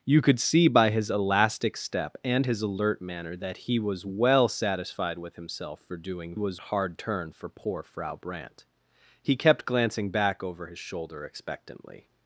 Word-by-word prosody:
You 150 +3 +6
could 135 -4 +5
see 165 +6 +6
by 110 -8 +7
his 110 -1 -1
elastic 105 +2 +2
step - - -4
and 130 +1 +2
his 115 -4 -1
alert 105 -1 -1
manner 85 -1 -8
that 90 0 -7
he 120 -1 0
was 100 -4 -3
well 120 +6 +5
satisfied 95 -6 -3
with 85 0 -11
himself 85 -1 -9
for 90 - -11
doing 85 -1 -9
was 100 -4 -4
hard 95 -5 -3
turn 90 -8 -4
for - - -12
poor - - -6
Frau - - -8
Brandt. - - -11 0.6
He 135 - +2
kept 150 -2 +5
glancing 115 -4 0
back 100 -1 +1
over 90 -2 -7
his 85 +1 -13
shoulder 80 - -9
expectantly. - - -12
100 Hz, 170 wpm, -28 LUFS, 90-120 Hz, 0.6 s, by